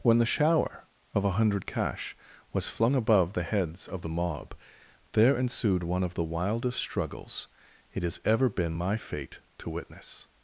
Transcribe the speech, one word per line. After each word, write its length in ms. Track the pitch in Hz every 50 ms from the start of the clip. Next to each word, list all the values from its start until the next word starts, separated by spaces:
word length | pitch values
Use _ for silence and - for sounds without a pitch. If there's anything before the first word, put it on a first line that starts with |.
| -
When 140 | 123 113
the 80 | 117 117
shower 600 | - - - 147 156 170 147 85 - - - - _ _ _ _ _ -
of 100 | 104 98
a 80 | 101
hundred 360 | 90 104 113 107 101 101 -
cash 500 | - - 123 104 73 - - - - - _ - - - - _ _
was 160 | - 98 -
flung 280 | - - - 113 123 139
above 380 | 135 113 117 110 98 87 90 101
the 100 | 92 87
heads 440 | - 110 104 90 78 82 - -
of 140 | - - 90
the 80 | 85 82
mob 460 | 82 85 87 87 78 64 52 - - - - - - - - - - _ _ _
there 260 | - 110 110 127 135
ensued 460 | 120 127 120 - - - 104 92 90 87
one 180 | 82 90 92
of 140 | 92 87 -
the 80 | - 85
wildest 560 | 80 80 82 90 98 110 117 120 123 117 -
struggles 680 | - - - 98 82 73 - 55 50 - - - - _ _ _ - - - _ _ _ -
it 80 | 101
has 180 | 87 85 - - _
ever 240 | 107 110 113 131 123
been 240 | - - 87 82
my 240 | 82 85 87 95 107
fate 440 | 110 - - - 76 67 - - - _ _ _
to 120 | - - 85
witness. 580 | 80 82 71 _ 82 90 - - - - - _ _ _